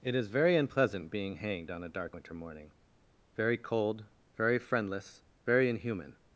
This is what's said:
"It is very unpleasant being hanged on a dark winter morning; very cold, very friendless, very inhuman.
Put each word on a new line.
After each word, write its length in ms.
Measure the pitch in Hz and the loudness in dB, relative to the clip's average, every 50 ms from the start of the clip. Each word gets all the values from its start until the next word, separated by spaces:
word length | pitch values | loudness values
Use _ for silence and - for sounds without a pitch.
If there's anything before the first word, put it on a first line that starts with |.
"It 140 | - 127 123 | -2 0 0
is 120 | 127 117 | 0 -2
very 280 | 98 104 135 156 175 180 | 0 2 4 4 6 6
unpleasant 560 | 160 143 - - 135 135 107 - 92 80 80 | 4 4 2 4 4 4 4 2 -4 -6 -4
being 240 | 104 104 98 98 95 | -4 -4 -4 -4 -4
hanged 340 | 76 101 107 101 87 82 80 | -4 -4 -4 -4 -4 -4 -8
on 140 | 90 87 87 | -8 -8 -8
a 60 | 82 | -6
dark 280 | 82 95 87 85 | -6 -6 -6 -6
winter 220 | - 85 78 - 90 | -8 -14 -14 -12 -12
morning; 360 | 85 82 82 78 78 76 76 _ _ _ _ _ _ _ _ _ _ _ _ _ | -10 -10 -10 -12 -14 -16 -18 _ _ _ _ _ _ _ _ _ _ _ _ _
very 220 | - 110 113 120 | 0 0 0 0
cold, 480 | 117 - - 117 113 107 107 110 110 107 - _ _ _ _ _ | 0 -2 -2 0 0 2 0 -2 -4 -10 -18 _ _ _ _ _
very 220 | - 110 113 123 123 | 0 2 4 4 2
friendless, 640 | - - 131 117 107 98 95 98 - - - - _ - _ _ _ | 0 0 0 0 0 -2 -4 -6 -8 -12 -20 -20 _ -20 _ _ _
very 240 | - 120 127 131 123 | 4 4 4 4 4
inhuman. 460 | 117 107 - 120 110 90 71 69 73 _ _ _ _ | 0 -2 -2 -4 -4 -4 -6 -12 -18 _ _ _ _